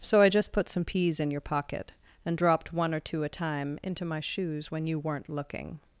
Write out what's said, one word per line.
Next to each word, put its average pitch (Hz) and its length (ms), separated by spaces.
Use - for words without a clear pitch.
So 208 200
I 202 80
just 208 220
put - 180
some 175 140
peas 175 360
in 147 100
your 143 120
pocket - 500
and 170 120
dropped 165 360
one 165 200
or 156 60
two 156 240
a 147 60
time 147 540
into 185 220
my 160 140
shoes 156 520
when 160 160
you 160 100
weren't 151 320
looking. 143 500